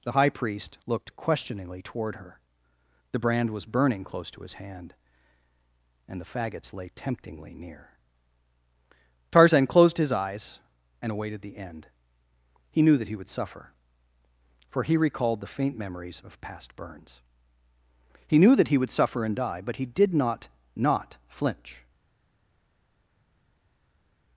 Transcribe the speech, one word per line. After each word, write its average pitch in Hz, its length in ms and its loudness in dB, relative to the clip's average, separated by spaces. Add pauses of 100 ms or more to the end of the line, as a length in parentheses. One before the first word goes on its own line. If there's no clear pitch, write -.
The 120 100 -6
High 139 180 4
Priest 104 560 -6
looked - 320 -4
questioningly 95 640 -4
toward 110 340 -6
her, 92 240 -20 (720)
the 123 80 -2
brand 117 300 2
was 104 160 -8
burning 113 380 0
close 90 260 -10
to - 120 -18
his 90 120 -14
hand 92 400 -14 (1120)
and 92 140 -10
the - 180 -8
faggots 104 340 -8
lay 92 160 -10
temptingly 82 680 -10
near. 80 340 -16 (1400)
Tarzan 165 340 8
closed 170 320 6
his 147 140 0
eyes 98 480 -6 (420)
and 113 100 -6
awaited 107 300 -6
the 104 160 -14
end. 85 300 -14 (840)
He 160 120 2
knew 156 160 8
that 107 100 -4
he 107 80 -6
would 95 140 -12
suffer, - 420 -10 (960)
for 123 160 -2
he 160 140 2
recalled 120 420 0
the 107 60 -10
faint 135 320 -4
memories 90 460 -10
of - 180 -20
past - 340 -16
burns. 82 440 -16 (1080)
He 156 140 4
knew 240 160 10
that 208 140 4
he 143 80 4
would 127 120 0
suffer 123 340 0
and 107 120 -2
die; 98 260 -4
but 113 160 -6
he 131 80 -4
did 180 280 2
not 123 340 0 (280)
not 123 420 -2 (100)
flinch. - 580 -6 (2500)